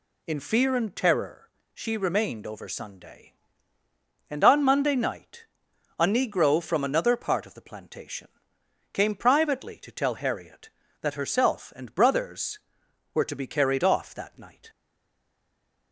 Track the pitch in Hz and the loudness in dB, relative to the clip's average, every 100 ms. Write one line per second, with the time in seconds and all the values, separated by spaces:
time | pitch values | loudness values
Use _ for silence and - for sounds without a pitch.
0 | _ _ - 151 - 226 262 254 220 - | _ _ -6 -6 0 2 2 0 -2 0
1 | 180 131 95 - - _ _ - - 220 | 2 2 0 -10 -20 _ _ -10 -4 -2
2 | 185 185 208 113 98 107 98 - 110 95 | 0 0 -2 -4 -8 -10 -10 -10 -10 -12
3 | 87 82 - _ _ _ _ _ _ _ | -18 -20 -20 _ _ _ _ _ _ _
4 | _ _ _ 147 196 294 269 277 285 269 | _ _ _ 4 6 6 4 2 2 0
5 | 165 90 _ - - _ _ _ _ - | -2 -4 _ -20 -20 _ _ _ _ 0
6 | 175 226 254 190 151 156 - 156 139 151 | 2 2 0 2 4 4 0 -2 0 0
7 | 226 240 - 120 98 - - 104 95 104 | 2 0 0 -2 -2 -18 -16 -16 -14 -16
8 | - - - _ _ _ _ _ _ - | -12 -14 -14 _ _ _ _ _ _ -2
9 | 214 208 240 294 311 269 101 87 - - | 0 2 2 4 2 -2 -6 -14 -16 -2
10 | 135 117 139 104 87 - - _ _ _ | -2 0 -4 -4 -8 -20 -20 _ _ _
11 | 151 147 139 - 262 90 - - 123 - | -6 -4 -4 2 2 0 -10 -14 -10 4
12 | 247 196 92 90 - - _ _ _ _ | 4 4 -4 -8 -10 -10 _ _ _ _
13 | _ 156 139 135 131 147 135 135 180 110 | _ -2 -2 -4 -6 0 0 2 2 2
14 | - - 82 - 92 _ - _ _ _ | -2 -14 -14 -16 -20 _ -20 _ _ _
15 | _ _ _ _ _ _ _ _ _ | _ _ _ _ _ _ _ _ _